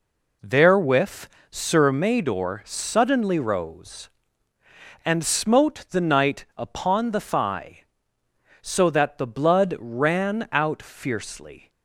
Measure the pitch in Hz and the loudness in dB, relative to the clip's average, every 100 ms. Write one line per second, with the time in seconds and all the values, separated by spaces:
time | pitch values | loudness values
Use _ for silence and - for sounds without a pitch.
0 | _ _ _ _ 104 131 170 196 147 131 | _ _ _ _ 0 6 6 6 2 2
1 | 196 - - _ _ - - 165 143 135 | 0 -8 -20 _ _ -12 0 4 4 2
2 | 196 247 143 92 90 104 - - - 214 | 0 -2 -2 -4 -4 -8 -12 -12 -2 0
3 | 240 269 202 170 113 98 80 82 - - | 2 0 0 -2 -2 -2 -4 -14 -20 -20
4 | - _ _ _ _ _ _ - - - | -20 _ _ _ _ _ _ -20 -20 -8
5 | 160 165 151 - 214 247 302 - - 185 | -2 0 0 -4 2 4 4 -2 -6 -2
6 | 170 139 139 131 - - 120 - 180 196 | 2 2 2 -2 -16 -14 -12 -6 -2 -2
7 | 233 208 - 151 104 95 - - _ _ | -2 -6 -2 -2 -2 -6 -12 -20 _ _
8 | _ _ _ _ _ _ - - 175 151 | _ _ _ _ _ _ -8 0 2 4
9 | 143 - 131 120 156 185 196 156 117 120 | 0 -2 -8 0 2 2 2 -4 -10 -2
10 | 147 180 196 214 - 143 156 147 - - | 0 0 -4 -6 -4 -2 -2 -6 -14 -10
11 | 143 110 - - 76 71 _ _ | -6 -6 -6 -16 -18 -20 _ _